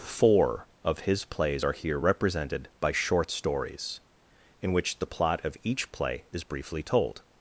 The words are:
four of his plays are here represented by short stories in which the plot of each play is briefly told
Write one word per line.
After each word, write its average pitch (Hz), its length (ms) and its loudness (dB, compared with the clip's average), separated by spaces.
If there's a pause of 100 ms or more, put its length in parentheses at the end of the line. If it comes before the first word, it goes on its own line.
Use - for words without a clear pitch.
four 92 640 4 (160)
of 82 180 -2
his 98 240 0
plays 71 380 -2
are 71 120 0
here 76 260 -2
represented 80 720 0 (120)
by 76 100 2
short 85 400 0
stories - 680 -4 (640)
in 95 100 -2
which 90 280 0
the - 80 -2
plot 85 360 0
of 76 200 -6
each 123 280 -4
play 64 400 -4
is 87 120 -6
briefly 73 400 -6
told 87 400 0 (180)